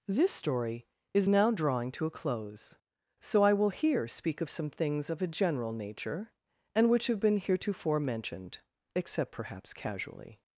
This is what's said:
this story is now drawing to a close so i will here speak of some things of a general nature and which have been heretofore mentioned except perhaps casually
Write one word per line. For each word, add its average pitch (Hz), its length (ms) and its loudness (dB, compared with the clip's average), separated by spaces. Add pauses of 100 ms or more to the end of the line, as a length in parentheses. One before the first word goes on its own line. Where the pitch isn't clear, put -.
this 262 240 2
story 120 560 -2 (260)
is 196 160 4
now 202 240 6
drawing 135 420 0
to 156 140 -4
a 160 40 -2
close 110 680 -6 (420)
so - 240 4
i 202 100 6
will 202 180 2
here 247 360 0
speak - 340 -6
of 156 80 -2
some 151 220 -6
things 147 400 -2
of 160 100 -4
a 185 60 0
general 147 460 0
nature 110 600 -6 (420)
and 233 140 6
which 233 180 4
have 226 120 2
been 208 180 4
heretofore 185 640 0
mentioned 113 600 -4 (360)
except - 380 -2
perhaps 104 400 -10
casually - 680 -8 (180)